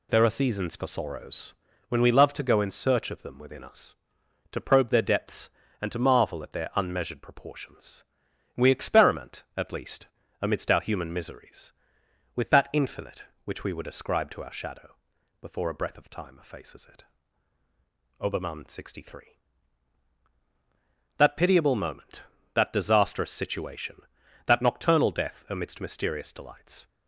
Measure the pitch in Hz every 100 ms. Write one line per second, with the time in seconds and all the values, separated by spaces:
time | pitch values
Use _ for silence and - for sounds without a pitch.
0 | _ 113 113 - 135 101 87 - - -
1 | 73 65 67 - - _ _ _ _ 120
2 | 123 120 143 - 127 107 101 - 135 123
3 | - - 82 67 73 73 65 - - _
4 | _ _ _ _ _ 113 - 135 120 117
5 | 101 101 - - - _ _ _ 107 120
6 | 131 127 107 85 73 85 80 - 92 90
7 | 85 73 - - - - - 71 - -
8 | _ _ _ _ _ - 127 131 - 220
9 | 165 80 62 - _ - 92 80 - -
10 | - _ _ _ 104 104 - 90 - 101
11 | 82 87 82 64 - - - _ _ _
12 | _ _ _ - 117 139 - 151 135 -
13 | 65 - - _ - - 98 82 80 -
14 | - 85 76 - 65 - 76 67 - _
15 | _ _ _ _ 87 - 85 78 82 -
16 | - - 71 67 - 69 - - - -
17 | _ _ _ _ _ _ _ _ _ _
18 | _ _ 101 95 90 78 71 - - -
19 | - 71 - _ _ _ _ _ _ _
20 | _ _ _ _ _ _ _ _ _ _
21 | _ - 147 - 180 180 147 120 82 64
22 | _ - - _ _ - 107 107 98 110
23 | 101 - 85 - - - 76 - - -
24 | _ _ _ _ - 123 123 - - 165
25 | 117 87 76 - - 95 87 - 92 -
26 | 95 76 - - 65 - - - - _